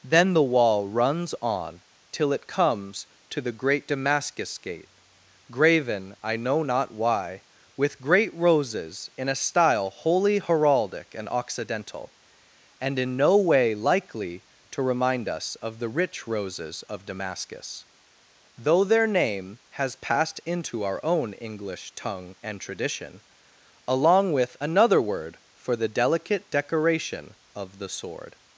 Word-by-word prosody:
Then 170 +8 +6
the 160 -3 +6
wall 120 -6 +4
runs 135 +11 0
on 90 -7 -4 0.3
till 150 -3 +1
it - - -5
comes 105 - -1 0.2
to - - -4
the 120 - -4
great 135 +5 0
Damascus 145 +1 -1
Gate, - - -11 0.6
graven 125 -9 +3
I 110 +1 -1
know 130 +7 0
not 135 -1 0
why 115 +1 -2 0.3
with 140 0 -1
great 180 +11 +4
roses 145 - +1
in 130 +1 -3
a 135 - +1
style 155 - +3
wholly 185 - +2
heraldic 155 -7 +1
and - - -8
occidental, 115 -4 -5 0.7
and 135 +1 -3
in 130 0 -1
no 145 +9 +6
way 135 - +4
likely 105 - -1 0.3
to - - -4
remind 125 -2 0
us - - -5
of 115 0 -9
the 120 -1 -4
rich 175 +4 -3
roses 105 -5 -5
of - - -11
Damascus; 95 -2 -8 0.7
though 160 +10 +4
their 225 +2 +4
name 105 - -1
has 135 -3 -3
passed 160 +7 -1
into 170 -10 -4
our 100 -1 -3
own 160 - 0
English 100 -4 -10
tongue 95 -1 -8
and 105 -2 -8
tradition, - - -6 0.7
along 165 +8 +5
with 125 -3 0
another 185 +10 +5
word 80 -6 -5
for 125 - -3
the 115 -1 -2
delicate 165 - 0
decoration 160 +2 -1 0.2
of 100 -1 -11
the 100 -2 -8
sword. - - -9
130 Hz, 135 wpm, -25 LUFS, 110-160 Hz, 0.7 s, Then